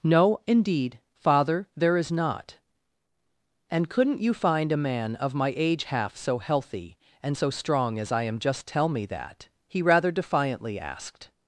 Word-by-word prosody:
"No, 170 +6 +6
indeed, 175 - +2
father, 160 +5 +3
there 170 +1 +3
is 170 -1 -2
not." 165 -2 -3 1.1
"And 165 -1 0
couldn't 260 +2 +2
you 235 +2 +2
find 155 -6 +1
a 155 - +2
man 120 -6 -2
of 140 +1 -3
my 135 -1 0
age 160 -1 0
half 120 -3 -3
so 125 -2 -2
healthy, 105 - -4 0.2
and 140 +1 -3
so 140 0 0
strong 125 -5 -1
as 105 +2 -5
I 115 0 +1
am 115 0 -4
just 135 +4 -2
tell 155 +1 +1
me 115 -9 -3
that?" - - -11 0.2
he 185 - -3
rather 170 +1 +6
defiantly 130 - -2
asked. - - -11
145 Hz, 165 wpm, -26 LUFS, 125-170 Hz, 1.1 s, No